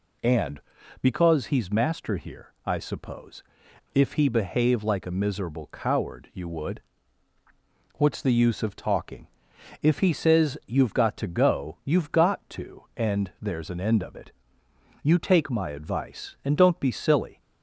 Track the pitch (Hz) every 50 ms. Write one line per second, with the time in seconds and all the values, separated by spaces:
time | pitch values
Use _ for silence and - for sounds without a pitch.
0 | _ _ _ _ - 120 127 113 85 69 71 - _ _ _ _ - - - -
1 | - 131 - - 170 170 165 147 123 - 147 127 101 87 104 107 120 156 165 -
2 | - - 104 85 - 85 65 - 53 - _ _ _ 101 90 87 - - 101 80
3 | - - - - - - - - _ _ _ _ _ - - - _ _ _ 139
4 | 139 - - - 147 135 113 117 98 90 - 123 120 123 123 113 104 107 104 95
5 | - 90 90 95 101 104 98 101 95 85 76 80 76 _ - - - 131 143 135
6 | 95 69 65 64 69 - _ - 87 85 85 78 78 87 107 107 _ _ _ _
7 | _ _ _ _ _ _ _ _ _ _ _ _ _ _ _ _ _ _ _ -
8 | 147 147 - - - 135 120 117 120 120 110 - - 104 - - - 107 101 90
9 | - - - 64 - _ _ _ _ _ _ - - - - - - 156 147 -
10 | 196 185 156 - - 160 160 165 160 143 127 - _ - 117 135 131 110 - -
11 | 117 110 - - 113 92 85 113 131 139 95 78 78 78 - _ _ 131 156 185
12 | 156 - - 160 170 190 196 - _ _ - - - - - - _ _ _ -
13 | 113 107 101 101 101 92 _ _ 107 104 90 80 80 - 87 87 92 107 113 104
14 | 90 - 69 - - - _ _ _ _ _ _ _ _ _ _ _ _ _ _
15 | - 143 170 170 - - 185 170 151 - 127 107 92 76 73 73 78 85 98 82
16 | - - - - - - - _ _ 139 147 139 185 180 175 _ - 131 - -
17 | - - 151 123 73 107 - _ _ _ _ _